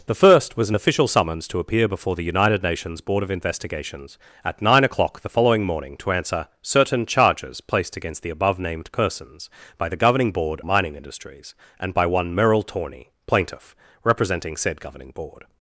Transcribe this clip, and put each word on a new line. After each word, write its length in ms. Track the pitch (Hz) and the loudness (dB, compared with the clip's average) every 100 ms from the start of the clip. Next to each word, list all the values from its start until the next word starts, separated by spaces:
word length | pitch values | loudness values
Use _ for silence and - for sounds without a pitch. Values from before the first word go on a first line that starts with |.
| - | -4
The 80 | |
first 420 | 117 190 170 - - | 6 8 8 4 -4
was 120 | 104 | 0
an 40 | |
official 340 | 104 - 151 131 | 2 0 2 2
summons 380 | 113 82 82 - | 2 0 -4 -6
to 100 | 90 | -6
appear 260 | 80 110 110 | -2 0 0
before 300 | 95 - 87 | -2 -4 -4
the 80 | |
United 400 | 85 90 104 104 | -2 2 2 2
Nations 380 | 90 82 - 82 | 0 -4 -6 -10
Board 200 | - 101 | -2 -2
of 80 | 98 | -2
Investigations 880 | 95 87 - - 78 73 71 69 - - - 87 | -4 -4 -6 -8 -8 -10 -14 -16 -20 -20 -10 -8
at 160 | - | 0
nine 240 | 104 131 131 | 4 6 4
o'clock 360 | - 82 - | 2 -2 -2
the 80 | - | -4
following 360 | - 120 110 98 | 2 4 4 0
morning 320 | 80 67 71 | -4 -6 -8
to 160 | 98 | -4
answer 340 | 90 82 85 80 _ | -4 -2 -6 -6 _
"certain 440 | - 139 131 127 113 | 0 2 2 0 0
charges 540 | - 110 - 65 62 | 4 4 4 -8 -16
placed 380 | - 101 90 - | -4 -2 -2 -8
against 240 | 82 78 | -10 -10
the 80 | 85 | -10
above 300 | 80 98 92 | 0 0 0
named 300 | 85 80 - | -6 -8 -8
persons 560 | - 98 - 69 78 - - - - | -4 -4 -4 -16 -20 -20 -20 -20 -4
by 120 | 85 | -4
the 100 | 82 | 4
Governing 320 | 117 131 120 | 4 4 0
Board 300 | 90 80 78 | 0 -4 -4
Mining 340 | 82 98 85 71 | 0 0 0 -8
Industries, 580 | 69 - 69 69 - - - _ | -16 -16 -18 -18 -20 -20 -20 _
and 160 | 92 | -4
by 100 | 87 | 0
one 300 | 87 90 87 | 2 0 0
Merrill 300 | 90 110 107 | 2 2 2
Tawney, 480 | 98 95 78 62 - _ - | 0 -8 -8 -12 -20 _ -2
plaintiff, 500 | 110 87 - - _ _ _ | 0 0 -8 -20 _ _ _
representing 540 | 117 117 98 87 82 76 | 0 0 0 -2 -4 -6
said 240 | 92 80 | -6 -6
Governing 320 | 73 67 65 | -12 -14 -16
Board." 320 | - - - - _ | -12 -14 -14 -20 _